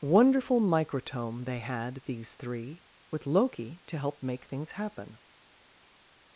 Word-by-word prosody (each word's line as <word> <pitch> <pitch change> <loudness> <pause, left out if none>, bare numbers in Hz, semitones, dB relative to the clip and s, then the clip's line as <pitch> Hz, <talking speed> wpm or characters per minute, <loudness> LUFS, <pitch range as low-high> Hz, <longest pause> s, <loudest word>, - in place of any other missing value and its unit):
Wonderful 245 - +7
microtome 135 - 0
they 125 -1 -3
had, 125 +2 -4
these 115 -3 -5
three, 125 +5 -8 0.3
with 155 -2 -4
Loki 170 - +2
to 160 - -4
help 145 0 -3
make 130 -1 -4
things 145 +3 -6
happen. 210 +1 -7
140 Hz, 125 wpm, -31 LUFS, 125-175 Hz, 0.3 s, Wonderful